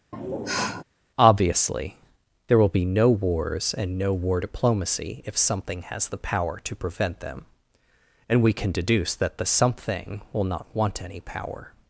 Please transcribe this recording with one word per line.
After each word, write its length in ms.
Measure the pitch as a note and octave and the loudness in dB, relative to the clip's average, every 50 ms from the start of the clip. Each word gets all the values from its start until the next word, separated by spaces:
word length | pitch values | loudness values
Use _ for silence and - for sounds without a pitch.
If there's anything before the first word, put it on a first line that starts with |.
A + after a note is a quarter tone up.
| _ _ - - A#2+ - - - - - - - - - - - - _ _ _ _ _ _ - | _ _ -14 -10 -8 -8 -8 -8 -6 -4 -2 -2 -2 -4 -6 -8 -14 _ _ _ _ _ _ 8
Obviously 800 | B2 A2+ G#2+ G#2 G2 E2+ E2 - - - - A#1 C#2+ - - _ _ _ _ _ _ _ _ _ _ _ | 8 8 8 8 4 2 2 0 -2 -2 -4 -6 -6 -8 -10 _ _ _ _ _ _ _ _ _ _ _
there 100 | B2 A2+ | 6 6
will 100 | G#2+ F#2+ | 6 4
be 160 | - G2 F2+ | 4 2 0
no 260 | F#2 F#2+ G#2+ A2+ B2 | 2 2 4 4 4
wars 640 | A#2+ G#2 F#2+ F2+ E2+ E2 D#2 D#2+ D#2+ D#2+ - - - | 4 4 2 0 0 0 -2 -4 -4 -4 -4 -4 -4
and 220 | - G#2 F2+ F#2 F#2 | -4 -4 -4 -2 -2
no 140 | G2 G2 | 0 0
war 280 | G2 F2+ F2 F#2 F#2 F2+ | 0 0 0 0 0 0
diplomacy 840 | F2+ - - - - A#2+ A2+ G2+ F2 - - - - F#2 A2 C3+ - | -2 -4 -4 0 2 2 2 2 0 -2 -4 -4 -6 -8 -10 -10 -10
if 120 | - - - | -6 -2 -2
something 460 | - - G#2+ G2 - - F#2+ F2+ F#2 | 0 0 -2 -4 -4 -6 -8 -8 -8
has 240 | - A2 A2+ - - | -10 -8 -8 -6 -6
the 100 | - - | -8 -8
power 420 | - - B2 F#2+ F2 E2 E2+ G2 _ | -4 -2 -2 0 0 -2 -4 -6 _
to 120 | - A2+ | -10 -8
prevent 460 | - - F2 - - G#2+ F2+ F2+ - | -6 -6 -6 -2 -2 -2 -2 -2 -8
them; 260 | E2 D#2 C2 B1+ - _ _ _ _ _ _ _ _ _ _ _ _ _ _ _ _ - | -12 -12 -12 -12 -16 _ _ _ _ _ _ _ _ _ _ _ _ _ _ _ _ 2
and 120 | A#2 B2 | 2 6
we 120 | A2+ A2+ G#2+ | 6 4 4
can 180 | - - G2+ | 2 -2 -2
deduce 420 | F2 F#2 E2+ G2 A#2 G#2 E2 - - | 0 0 2 2 2 2 2 -2 -2
that 220 | - F#2+ F2 - | -2 -2 -4 -2
the 80 | - F#2 | -4 -4
something 760 | - - - C3 B2 A2+ - - - G2 F2+ F2 - G2+ G2+ - - - | -2 2 2 2 2 2 -2 -6 -6 -6 -6 -6 -10 -12 -12 -12 -6 -4
will 100 | A2 G2 | -2 0
not 240 | F#2 F2+ D#2+ - _ - | 0 -2 -4 -6 _ -2
want 280 | A2 G#2+ G2+ - - | 0 0 0 -2 -6
any 180 | F2+ F2+ G2 F2+ | -12 -12 -12 -14
power. 540 | - - - - - - - - - - - _ _ | -14 -10 -10 -8 -8 -8 -10 -12 -14 -18 -20 _ _